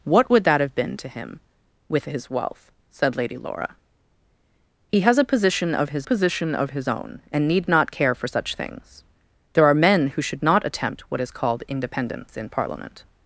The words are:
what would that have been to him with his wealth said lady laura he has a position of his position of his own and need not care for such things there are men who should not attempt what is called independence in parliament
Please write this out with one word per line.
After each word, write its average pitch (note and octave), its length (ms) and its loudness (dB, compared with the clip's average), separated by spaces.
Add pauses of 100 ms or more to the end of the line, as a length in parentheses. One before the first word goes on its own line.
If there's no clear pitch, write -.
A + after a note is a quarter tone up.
what F#3+ 260 4
would A#3 160 6
that D3 160 4
have C#3+ 120 -2
been - 240 -4
to - 100 -12
him G#2+ 340 -14 (460)
with D3 180 -2
his C#3 240 -8
wealth - 420 -6 (180)
said C3+ 260 0
lady B2 220 -4
laura - 400 -8 (1120)
he G3+ 100 2
has A#3+ 160 4
a C#4+ 60 4
position F#3+ 520 0
of C#3+ 140 -2
his C#3 180 -8
position F3+ 540 -2
of C#3 140 -2
his C3+ 180 -6
own A2+ 420 -8
and D3 160 0
need F3 220 0
not E3 220 4
care C3 240 2
for - 140 -6
such - 280 -4
things - 480 -12 (500)
there D#3 120 6
are D3 80 6
men D#3+ 340 4
who C#3+ 140 -4
should C#3 200 -6
not E3 240 4
attempt - 440 -6
what C3 100 -4
is B2+ 100 -4
called A#2 380 -2
independence C3 680 -6
in - 120 -8
parliament - 560 -6 (220)